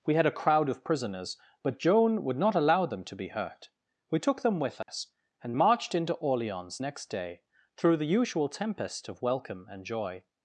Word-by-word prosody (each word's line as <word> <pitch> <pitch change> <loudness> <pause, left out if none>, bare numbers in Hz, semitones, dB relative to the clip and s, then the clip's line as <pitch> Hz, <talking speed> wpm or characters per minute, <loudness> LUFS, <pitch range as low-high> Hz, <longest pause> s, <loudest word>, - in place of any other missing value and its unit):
We 155 - +3
had 165 0 +5
a 150 - +5
crowd 155 -1 +4
of 130 - -3
prisoners, 105 - -3 0.2
but - - -3
Joan 220 +4 +5
would 130 -1 -2
not 215 +6 +3
allow 165 +3 +5
them 95 - -7
to - - -11
be - - -8
hurt. - - -7 0.4
We 160 - +1
took 275 -1 0
them 220 -9 +2
with 130 -4 -3
us - - -7 0.4
and 120 +1 -5
marched 215 - +4
into 170 -1 +1
Orleans 110 - -3
next 140 +2 -6
day 85 -1 -7 0.3
through 165 -1 +4
the 155 +2 -1
usual 195 -10 +2
tempest 205 +7 -5
of - - -12
welcome 125 -7 -3
and 95 -1 -13
joy. 95 -5 -6
150 Hz, 195 wpm, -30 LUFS, 115-175 Hz, 0.4 s, had